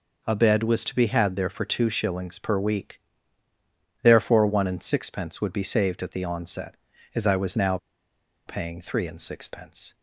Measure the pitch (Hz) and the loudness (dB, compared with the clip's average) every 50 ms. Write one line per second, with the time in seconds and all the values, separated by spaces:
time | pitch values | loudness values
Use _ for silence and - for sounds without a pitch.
0 | _ _ _ _ _ - 110 104 117 107 107 107 113 113 117 110 - - - 127 | _ _ _ _ _ -2 2 4 4 4 6 4 4 2 2 0 0 -2 0 0
1 | 120 104 123 127 107 98 92 95 92 87 - - 101 - - - 120 113 - - | 0 2 4 2 2 2 0 -2 -4 -4 -2 -6 -4 -4 0 0 0 0 0 -2
2 | - 98 87 90 92 90 - - - - 104 98 98 107 107 101 - _ - _ | -2 -2 -2 -4 -6 -8 -10 -10 -4 -2 -2 0 0 0 -2 -2 -4 _ -20 _
3 | _ _ _ _ _ _ _ _ _ _ _ _ _ _ _ _ _ _ _ _ | _ _ _ _ _ _ _ _ _ _ _ _ _ _ _ _ _ _ _ _
4 | - 120 117 113 - - 123 110 107 104 101 101 98 92 92 90 - - - 135 | 6 8 8 8 6 4 4 4 4 4 2 0 0 0 -2 -2 -2 -2 -2 -2
5 | - - - 101 87 85 - - 110 95 92 101 95 - - 113 101 95 90 - | -2 -6 -6 -6 -8 -8 -6 -4 -6 -4 -2 -2 -2 0 0 2 0 0 -2 -4
6 | 92 87 - 95 92 87 87 85 85 - - - 82 82 _ _ _ _ _ _ | -8 -8 -6 -6 -6 -4 -6 -6 -6 -6 -6 -6 -8 -10 _ _ _ _ _ _
7 | - _ _ 120 110 107 95 95 98 92 - 113 98 95 92 87 _ _ _ _ | -20 _ _ 0 2 2 2 2 0 0 0 0 2 0 0 -2 _ _ _ _
8 | _ _ _ _ _ _ _ _ _ - - 101 85 85 85 85 - - - 117 | _ _ _ _ _ _ _ _ _ -10 -8 -6 -6 -6 -8 -10 -10 -4 -4 -4
9 | 92 82 82 85 - - 76 - - - - - 85 85 - - - - _ _ | -4 -4 -6 -6 -6 -6 -4 -6 -8 -10 -10 -14 -16 -14 -8 -8 -8 -8 _ _